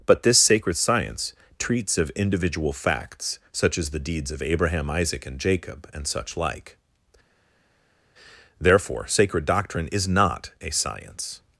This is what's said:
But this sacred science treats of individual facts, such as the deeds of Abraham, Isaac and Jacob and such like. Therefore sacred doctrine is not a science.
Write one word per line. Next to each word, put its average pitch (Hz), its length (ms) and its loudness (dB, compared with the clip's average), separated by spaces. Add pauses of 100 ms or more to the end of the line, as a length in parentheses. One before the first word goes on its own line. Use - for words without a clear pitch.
But - 180 6
this 120 160 6
sacred 107 380 4
science 73 560 -2 (260)
treats - 380 -2
of 82 140 0
individual 82 640 -2
facts, - 680 -6 (120)
such - 260 0
as 78 140 -4
the 78 80 -6
deeds 76 320 -6
of 73 100 -8
Abraham, 80 480 0
Isaac 78 360 -4
and 65 140 -12
Jacob 92 540 -4
and 73 140 -8
such - 280 -6
like. 76 420 -6 (1800)
Therefore 85 460 4
sacred 92 380 2
doctrine 92 440 -2
is 98 200 -2
not 92 440 2 (100)
a - 80 -10
science. - 720 -6 (180)